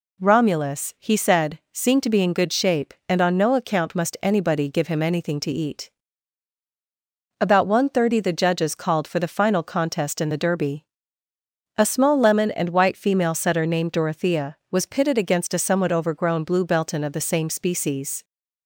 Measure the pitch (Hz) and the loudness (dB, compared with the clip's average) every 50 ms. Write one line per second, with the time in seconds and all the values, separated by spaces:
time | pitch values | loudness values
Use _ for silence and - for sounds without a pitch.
0 | _ _ _ _ 185 196 214 240 240 214 175 156 147 139 143 - - - _ _ | _ _ _ _ 2 4 6 6 6 4 2 0 -2 -4 -4 -6 -8 -12 _ _
1 | - - 214 208 - - 185 170 156 147 160 - _ _ _ - - 240 262 269 | -2 0 0 0 4 2 2 2 2 -2 -6 -10 _ _ _ -2 0 2 2 2
2 | - 233 220 202 185 175 170 - 180 170 - - - 190 175 147 135 _ - _ | 2 2 2 2 2 2 2 0 -2 -2 -2 -2 0 0 0 0 -4 _ -12 _
3 | _ - 180 180 180 175 180 185 196 233 269 254 233 - 214 185 165 156 - 180 | _ -2 0 2 2 2 2 2 2 2 2 0 0 -2 -2 -2 -2 -2 -2 -4
4 | 170 - - - - 196 208 208 175 175 156 147 143 143 - 170 160 - 165 151 | -4 -4 -6 -4 -2 0 0 2 2 0 0 0 -2 -2 -2 -2 -2 0 -2 -2
5 | 156 165 175 175 - - 147 147 - 165 135 143 156 147 - - - - _ _ | 0 0 -2 -2 -4 -4 -6 -4 -4 -4 -4 -4 -6 -6 -8 -10 -16 -18 _ _
6 | _ _ _ _ _ _ _ _ _ _ _ _ _ _ _ _ _ _ _ _ | _ _ _ _ _ _ _ _ _ _ _ _ _ _ _ _ _ _ _ _
7 | _ _ _ _ _ _ _ _ 208 180 208 196 143 185 208 240 269 277 - 262 | _ _ _ _ _ _ _ _ 2 4 4 4 4 4 2 2 2 2 2 0
8 | 233 233 233 220 196 185 165 - 185 180 180 - 165 151 - - - 190 165 156 | 2 2 2 0 0 -2 -2 0 0 0 2 0 -2 -4 -4 -4 -2 0 0 0
9 | 151 - - 175 170 165 - - 202 220 208 170 160 - - 175 165 165 - 175 | -2 -2 -4 -4 -4 -4 -2 0 0 2 2 0 -2 -4 -4 -4 -4 -2 -4 -4
10 | 147 143 - - 165 151 151 147 - 170 175 160 156 143 143 151 _ _ _ _ | -4 -6 -4 -4 -2 -2 -2 -2 0 -2 0 0 -2 -4 -4 -8 _ _ _ _
11 | _ _ _ _ _ _ _ _ _ _ _ _ _ _ _ - 214 - - - | _ _ _ _ _ _ _ _ _ _ _ _ _ _ _ 0 0 0 2 2
12 | 262 285 294 277 240 214 214 208 214 214 - - 175 170 165 180 185 190 180 - | 2 2 4 4 4 4 4 4 0 -2 -2 -4 -4 0 2 2 2 2 0 -2
13 | - 202 190 190 175 165 165 - - 180 165 165 160 165 170 165 165 170 - 170 | -2 0 0 2 0 0 -2 -2 -2 0 0 0 0 0 0 -2 -2 -2 -2 -2
14 | 156 156 156 _ - 180 170 156 143 139 156 _ _ _ - 185 185 _ - 262 | -2 -2 -4 _ -2 -2 0 -2 -4 -6 -10 _ _ _ -4 -4 -4 _ -2 0
15 | 277 294 277 226 190 - 185 175 - - - 170 - - 190 196 190 170 175 165 | 0 2 2 0 0 2 0 0 0 -2 -4 -4 0 0 0 0 2 0 0 0
16 | 156 165 156 - 185 170 165 160 156 147 175 185 185 165 175 160 160 - - 151 | 0 -2 -2 -2 -2 0 0 -2 -2 0 0 0 2 2 0 0 0 -2 -4 -4
17 | 147 147 147 160 - - - 165 160 160 - - - 180 175 - - 160 139 135 | -4 -4 -4 -6 -4 -2 -2 -2 -2 -4 -6 -4 -4 -4 -4 -2 -4 -4 -4 -4
18 | 135 - - - _ _ _ _ _ _ _ _ _ | -6 -8 -10 -10 _ _ _ _ _ _ _ _ _